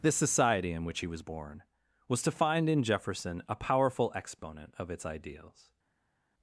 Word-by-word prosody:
This 155 -2 +4
society 115 - +4
in 85 0 -5
which 85 0 -5
he 90 - -5
was 85 -1 -8
born, 75 -2 -12 0.4
was 125 -1 +1
to 160 - +2
find 160 0 +2
in 150 -4 +4
Jefferson 95 -5 -2
a 105 - -2
powerful 130 -1 +2
exponent 75 -1 -11
of - - -8
its - - -9
ideals. - - -12
105 Hz, 170 wpm, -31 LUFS, 85-135 Hz, 0.4 s, This